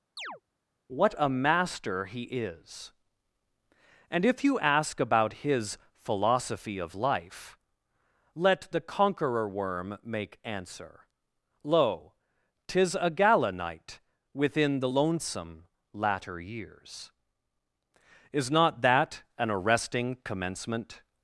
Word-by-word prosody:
What 200 Hz, +11 st, +3 dB
a 145 Hz, -1 st, +2 dB
master 135 Hz, -, +1 dB
he 120 Hz, +5 st, -9 dB
is! 120 Hz, -9 st, -8 dB, 1.2 s
And 175 Hz, +5 st, 0 dB
if 255 Hz, +2 st, +3 dB
you 275 Hz, -4 st, +4 dB
ask 150 Hz, -1 st, +2 dB
about 115 Hz, +2 st, +2 dB
his 115 Hz, -8 st, 0 dB, 0.2 s
"philosophy 105 Hz, -1 st, -1 dB
of 85 Hz, -2 st, -8 dB
life," -, -, -3 dB, 0.8 s
let 185 Hz, +2 st, +2 dB
the 165 Hz, -, 0 dB
Conqueror 160 Hz, -, 0 dB
Worm 95 Hz, 0 st, -6 dB
make 110 Hz, -3 st, -7 dB
answer: 100 Hz, -7 st, -11 dB, 0.6 s
"Lo! -, -, +2 dB, 0.5 s
Tis 185 Hz, -1 st, +2 dB
a 175 Hz, 0 st, +1 dB
Gala 205 Hz, -, +5 dB
Night 85 Hz, -2 st, -10 dB, 0.3 s
Within 145 Hz, 0 st, +1 dB
the 130 Hz, -1 st, -1 dB
lonesome 125 Hz, -, -1 dB, 0.3 s
latter 100 Hz, -4 st, -2 dB
years" 100 Hz, +1 st, -13 dB, 1.2 s
Is 145 Hz, -2 st, -1 dB
not 160 Hz, -6 st, +4 dB
that 130 Hz, +5 st, +4 dB, 0.2 s
an 120 Hz, -2 st, 0 dB
arresting 115 Hz, +5 st, +1 dB
commencement? 105 Hz, +1 st, -7 dB
120 Hz, 100 wpm, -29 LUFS, 100-155 Hz, 1.2 s, Gala